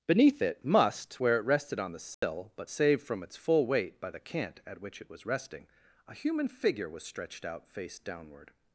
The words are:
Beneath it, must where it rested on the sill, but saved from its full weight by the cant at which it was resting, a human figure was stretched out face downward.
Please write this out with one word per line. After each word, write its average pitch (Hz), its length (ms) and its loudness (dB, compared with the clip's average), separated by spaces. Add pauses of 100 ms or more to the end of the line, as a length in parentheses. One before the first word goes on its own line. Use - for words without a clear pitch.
Beneath 262 340 6
it, 92 240 -2
must 139 540 2
where 120 180 4
it 107 80 -2
rested 135 360 0
on 92 100 -6
the 85 80 -10
sill, 87 560 -8
but - 160 -12
saved 147 340 2
from 98 220 -6
its - 120 -16
full 160 300 2
weight 110 340 -2
by 92 100 -8
the 82 100 -14
cant 120 460 -8
at 95 140 -12
which 101 200 -12
it 107 80 -16
was - 160 -18
resting, 113 440 -8 (380)
a - 80 -18
human 302 340 -2
figure 104 420 -2
was 80 140 -12
stretched - 420 -10
out 82 200 -8
face - 320 -10
downward. 78 540 -14 (240)